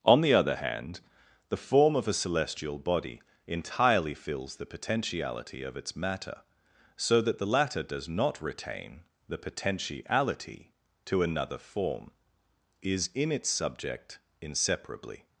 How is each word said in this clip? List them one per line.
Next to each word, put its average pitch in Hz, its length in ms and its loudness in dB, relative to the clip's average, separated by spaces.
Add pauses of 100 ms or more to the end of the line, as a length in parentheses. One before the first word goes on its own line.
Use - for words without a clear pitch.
On 127 180 10
the 156 120 6
other 71 220 6
hand 64 460 -6 (480)
the 104 80 0
form 147 380 6
of 123 120 0
a 107 60 0
celestial 76 680 -2
body 71 420 -2 (240)
entirely 85 680 2
fills 69 420 -6
the 85 100 -10
potentiality 67 960 -4
of 65 120 -8
its 69 200 -10
matter, 95 460 -6 (540)
so 117 260 4
that 110 180 0
the 101 60 -2
latter 120 380 2
does 71 240 -6
not 101 340 -2
retain 55 600 -8 (260)
the 82 100 -6
potentiality - 1300 -4 (340)
to 95 160 2
another 73 360 0
form, 76 540 -4 (720)
is 95 320 0
in 151 180 -2
its - 180 -2
subject - 680 -4 (200)
inseparably. 73 840 -4 (160)